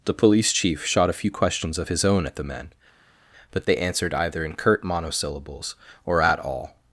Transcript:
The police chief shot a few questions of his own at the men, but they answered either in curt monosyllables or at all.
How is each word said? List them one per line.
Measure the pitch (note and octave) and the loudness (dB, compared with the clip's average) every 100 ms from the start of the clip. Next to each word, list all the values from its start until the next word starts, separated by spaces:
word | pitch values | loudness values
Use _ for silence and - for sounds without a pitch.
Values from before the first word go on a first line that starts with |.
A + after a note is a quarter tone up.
The | - | -2
police | - A2 G#2+ A2 | 4 6 6 4
chief | - F#2 D#2 | 0 0 0
shot | - G#2 F2 | -2 2 2
a | |
few | - G#2 | 2 -4
questions | - F#2 - E2 D#2+ | 0 0 0 -4 -4
of | D#2 | -4
his | E2+ | 0
own | G2 G2 D2+ | 2 2 0
at | - | -6
the | |
men, | C#2 B1+ - _ _ _ _ _ _ - _ | -10 -10 -14 _ _ _ _ _ _ -20 _
but | F#2+ - | -4 0
they | F#2 | 0
answered | F2+ F2+ F2 | 0 -2 -2
either | E2 E2+ E2 | -2 -2 -2
in | D#2+ | -6
curt | - A2+ G#2 | 0 2 2
monosyllables | F#2 E2+ D#2+ - D2 C#2+ D2 C#2 - - - - | 0 -4 -2 -4 -4 -8 -12 -12 -12 -14 -20 -14
or | - E2+ | 0 4
at | E2 D#2+ | 4 2
all. | C#2+ B1+ - _ _ | -2 -8 -8 _ _